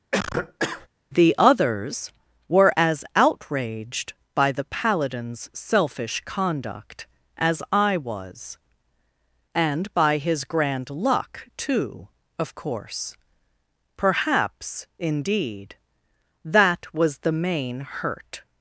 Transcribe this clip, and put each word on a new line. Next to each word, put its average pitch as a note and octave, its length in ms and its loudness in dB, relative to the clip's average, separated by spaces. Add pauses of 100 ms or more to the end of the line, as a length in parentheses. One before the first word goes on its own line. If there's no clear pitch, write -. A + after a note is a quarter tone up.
(1120)
The E3 240 6
others D3 720 2 (380)
were F#3+ 260 6
as D#3+ 300 0 (100)
outraged B2 1000 -2 (200)
by C#3 160 4
the C3+ 140 -4
Paladin's B2+ 880 -4
selfish - 720 0
conduct D3+ 800 -4 (300)
as E3 340 0
I G3+ 280 2
was, G#2 580 -10 (960)
and E3 380 0
by D3+ 240 4
his D3 280 0
grand C#3 440 -2
luck, F3 600 -4 (100)
too, E3 500 -4 (300)
of - 160 -6
course, - 600 -8 (840)
perhaps, - 880 0 (120)
indeed, D3+ 760 -2 (720)
that F3+ 480 2
was D#3 240 2
the E3 140 0
main D#3 480 -2
hurt. - 640 -8 (180)